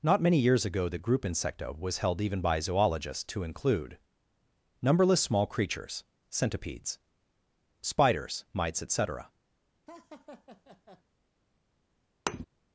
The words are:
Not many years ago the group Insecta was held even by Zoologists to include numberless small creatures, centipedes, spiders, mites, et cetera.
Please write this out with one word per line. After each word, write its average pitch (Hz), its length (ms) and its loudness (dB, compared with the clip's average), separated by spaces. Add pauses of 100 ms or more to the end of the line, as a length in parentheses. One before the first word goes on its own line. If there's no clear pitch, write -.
Not 156 180 4
many 170 180 6
years 123 260 4
ago 90 240 0
the 82 80 -4
group 113 260 0
Insecta 85 480 -4
was 87 280 -6
held 92 220 0
even 98 200 0
by 82 180 2
Zoologists 85 680 0
to - 180 -6
include 82 560 -2 (800)
numberless 175 400 4
small 104 240 2
creatures, - 580 -4 (280)
centipedes, - 680 -6 (880)
spiders, 107 680 0
mites, 85 300 -2
et 82 80 -10
cetera. 80 420 -2 (3500)